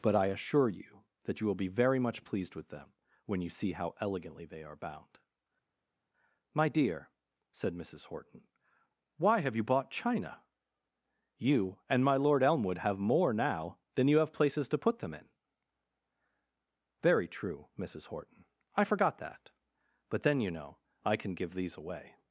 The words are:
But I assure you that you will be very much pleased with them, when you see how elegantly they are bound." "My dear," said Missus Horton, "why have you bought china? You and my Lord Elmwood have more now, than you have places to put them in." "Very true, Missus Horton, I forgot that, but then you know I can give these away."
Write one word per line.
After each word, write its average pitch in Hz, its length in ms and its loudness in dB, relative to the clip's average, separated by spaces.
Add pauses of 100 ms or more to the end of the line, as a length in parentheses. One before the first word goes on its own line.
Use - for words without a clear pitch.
But 104 140 4
I 98 120 4
assure 120 420 2
you - 340 -10 (200)
that - 160 -6
you 107 80 0
will 98 80 2
be 95 120 -2
very 123 320 2
much 120 240 -2
pleased 95 320 -6
with 80 140 -12
them, 73 240 -16 (340)
when 95 140 -2
you 87 80 -6
see 90 240 -4
how 85 280 -6
elegantly 85 440 -6
they 78 180 -14
are 76 120 -14
bound." 78 440 -14 (1400)
"My 156 160 2
dear," 101 400 0 (420)
said 85 220 -4
Missus 80 300 -12
Horton, - 440 -14 (680)
"why 202 220 4
have 131 140 -2
you 113 80 0
bought 127 280 2
china? - 540 -4 (920)
You 107 500 2
and 127 160 2
my 135 140 4
Lord 139 260 4
Elmwood 113 360 2
have 101 200 0
more 123 360 2
now, 107 460 -2 (140)
than 135 140 2
you 147 80 6
have 156 160 2
places 147 380 0
to 147 80 0
put 233 220 0
them 82 120 -8
in." - 160 -16 (1700)
"Very 135 260 4
true, 76 480 -8
Missus 87 300 -8
Horton, - 400 -14 (300)
I 208 80 4
forgot 196 340 2
that, - 320 -14 (580)
but - 140 -4
then 147 180 2
you 95 100 0
know 76 280 -10 (260)
I 107 120 2
can 95 180 -6
give 87 180 -6
these 92 240 -4
away." 78 400 -12 (140)